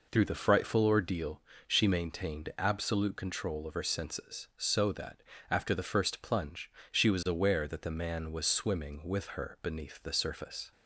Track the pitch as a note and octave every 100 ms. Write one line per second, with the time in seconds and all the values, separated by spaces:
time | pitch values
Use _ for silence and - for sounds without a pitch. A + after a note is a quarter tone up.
0 | _ A#2 G2 F2+ - G2+ - A2+ G#2+ G#2+
1 | F#2 E2+ D#2+ - _ - - - G#2 F2+
2 | E2+ - F2 D2+ D#2 - F#2+ G#2 - G#2
3 | G2+ - G2 - F#2 D#2 D#2 E2+ - -
4 | D#2+ - - - - - - - G#2 -
5 | - - - - - G2 - F2+ - G#2
6 | F#2 - - A2 D2+ D#2+ - - - -
7 | A#2 F#2 F2 E2+ G2 F2 D2+ D#2+ E2+ D#2+
8 | E2+ E2 D#2+ D#2+ - - A2 F#2 C#2+ D2
9 | E2 G2 - - C2+ - E2+ D#2+ D2 -
10 | D#2+ - D#2+ D2+ - - - _